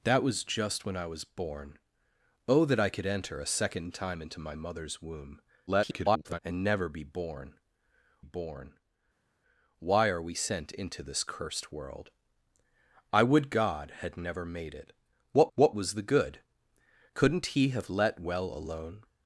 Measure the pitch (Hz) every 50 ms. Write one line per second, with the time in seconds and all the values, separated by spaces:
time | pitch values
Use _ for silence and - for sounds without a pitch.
0 | _ 113 127 131 - 139 110 - - - - 113 107 104 - - - 104 95 90
1 | 87 82 82 78 - _ _ - 90 80 73 73 73 71 73 _ _ _ _ _
2 | _ _ _ _ _ _ _ _ _ - 131 156 165 143 135 110 104 95 - -
3 | 92 95 101 98 87 - 78 71 71 - - - 107 98 - 90 85 90 - -
4 | 98 92 90 82 78 78 - 85 78 78 76 78 78 85 82 82 80 76 - -
5 | 82 80 82 76 69 69 - - _ _ _ _ _ - 95 98 104 - - -
6 | 110 101 107 110 - - 87 85 _ 87 87 90 95 104 104 95 90 80 73 80
7 | 78 73 - 90 85 82 76 67 69 71 - _ _ _ _ _ _ _ _ _
8 | _ _ _ _ - 73 - 87 85 80 73 67 - 69 _ _ _ _ _ _
9 | _ _ _ _ _ _ _ _ _ _ _ _ _ _ _ _ 80 85 98 107
10 | 110 107 90 85 82 87 85 - - - 104 87 76 - - - 98 87 - -
11 | 71 69 67 - - - - - 82 78 - - - - - 78 67 65 - -
12 | - - _ _ _ _ _ _ _ _ _ _ _ _ _ _ _ _ _ -
13 | _ _ - 104 117 123 143 151 139 139 - 113 110 101 80 76 73 80 - -
14 | - 87 - 87 87 87 82 90 87 85 85 85 82 78 73 - - - _ _
15 | _ _ _ _ _ _ - 135 156 - _ - 131 127 - 104 98 90 101 107
16 | 104 - 135 143 - 67 - - _ _ _ _ _ _ _ _ _ _ _ _
17 | _ _ _ - 143 135 160 180 - - - 143 135 135 127 113 - - 90 101
18 | 104 110 - - 85 85 87 90 95 92 - 76 78 78 80 80 80 80 87 107
19 | 110 _ _ _ _